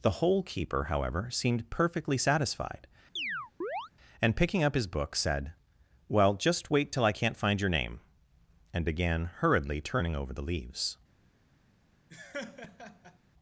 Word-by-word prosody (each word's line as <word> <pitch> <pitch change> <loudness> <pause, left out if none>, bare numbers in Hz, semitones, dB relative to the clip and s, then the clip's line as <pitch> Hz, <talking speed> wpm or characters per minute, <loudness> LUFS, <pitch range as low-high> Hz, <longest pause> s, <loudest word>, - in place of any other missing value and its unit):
The - - +2
Hole 185 +4 +4
keeper, 75 - -3
however, 75 - -2
seemed 120 -2 0
perfectly 170 -4 +1
satisfied, 140 -1 +1 1.3
and, 115 -1 +4
picking 175 -1 +3
up 145 - +3
his 130 -6 +1
book, 75 -5 -4
said, 70 +2 0 0.6
"Well, 100 -1 +6
just 165 - +1
wait 145 +1 +2
till 130 -6 +1
I 105 - +6
can't 115 +3 -1
find 100 -3 +2
your 100 -2 +2
name," - - 0 0.7
and 85 -2 -2
began 85 +1 0
hurriedly 75 +1 +3
turning 80 +2 -1
over 70 -3 -6
the 75 - -8
leaves. 70 -5 -3
100 Hz, 130 wpm, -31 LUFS, -, 1.3 s, Well